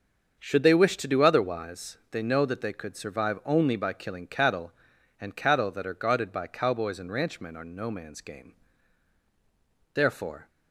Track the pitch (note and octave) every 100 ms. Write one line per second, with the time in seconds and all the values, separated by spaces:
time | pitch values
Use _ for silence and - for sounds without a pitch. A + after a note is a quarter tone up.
0 | _ _ _ _ - C#3+ D#3 E3 F#3 -
1 | C#3+ C3+ D3+ D#3 F#2 E2+ E2 F2 - -
2 | _ A#2 A2+ C3+ C#3 A#2+ G#2+ - G#2 -
3 | G#2+ G#2 G#2+ G#2 C#3 D#3 D3+ A2 F#2+ F#2
4 | - F2+ F2 - C#3 F#2 E2+ _ _ _
5 | _ _ G2+ - C#3+ D3 G2+ F#2 F#2 F2
6 | A2+ B2 G2+ G2 F2 - B2+ A#2 G#2+ F#2
7 | F2+ A2 D#3+ - F2 E2 E2 F2+ A2+ G2+
8 | D#2+ D2 - C#2+ B1 _ _ _ _ _
9 | _ _ _ _ _ _ _ _ _ -
10 | C#3+ - F2 D2+ - _ _